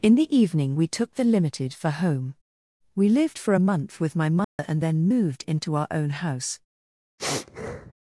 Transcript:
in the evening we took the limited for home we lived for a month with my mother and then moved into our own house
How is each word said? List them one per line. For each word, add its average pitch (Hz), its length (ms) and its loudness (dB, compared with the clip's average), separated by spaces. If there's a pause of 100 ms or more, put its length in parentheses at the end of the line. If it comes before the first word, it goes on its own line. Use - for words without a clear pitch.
in 220 140 6
the 302 200 2
evening 156 400 2
we 160 120 0
took - 260 -6
the 269 100 -2
limited 165 520 0
for 160 160 -2
home 147 420 -2 (640)
we 196 120 4
lived 285 300 2
for - 160 0
a 185 60 4
month 180 420 0
with 160 160 -2
my 160 140 0
mother 165 400 -2
and 156 120 -2
then 160 300 0
moved 196 400 0
into 156 300 -4
our 147 160 0
own 151 180 -2
house 143 480 -6 (1600)